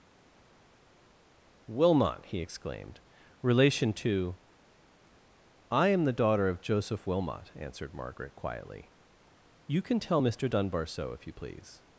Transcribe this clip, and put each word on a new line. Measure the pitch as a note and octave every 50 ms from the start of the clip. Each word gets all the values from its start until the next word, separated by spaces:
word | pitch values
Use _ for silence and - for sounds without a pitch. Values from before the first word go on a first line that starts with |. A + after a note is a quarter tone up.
| _ _ _ _ _ _ _ - - _ - - - _ - _ _ _ - - - _ - _ _ _ - _ _ - _ - -
"Wilmot!" | - A2 B2 D#3 C4 E3 C#3+ A2 D#2 A1+ G1+ -
he | - - F#2
exclaimed; | E2 - - - - D#2 B1 G1+ G1+ G1+ - - - - - - - - - _
"relation | - B2+ A#2+ B2 C3+ C#3+ - - C3+ A2+ G#2
to," | - - B2 G2+ F#2+ F#2 F2+ F#2 - _ _ _ _ _ _ _ _ _ _ _ _ _ _ - - _ _ _ _ _ _ _ _ _ _
"I | A#2 C3 E3+ G3+
am | G3 F#3 D#3+
the | C3+
daughter | A#2+ B2 A#2+ A2 A2 G2+ G2 F#2+
of | F2+ F2+
Joseph | - - A2 G#2 G2+ - A2+ G2 -
Wilmot," | G2 F2+ F#2+ F#2+ D#2 A1 G1+ - - -
answered | - D#2 C#2 - - D#2 C#2 -
Margaret, | C#2+ B1+ B1 - - C2+ C#2 -
quietly. | - - C2+ A#1+ A#1 G1+ - G1+ G1+ - - _ _ - _ _ _ _ _ - _ _ - _ _ _
"You | - C#3+ F3+
can | - - B3 G#3+
tell | - - F3+ D3+
Mister | C3 A#2+ A2 - -
Dunbar | B2 - G#2 G2 G2 F2+ E2+ D#2+
so | D#2 - - D2+ B1+
if | B1 B1 -
you | - -
please." | - - B1 G1+ G1+ - - - - _ _ _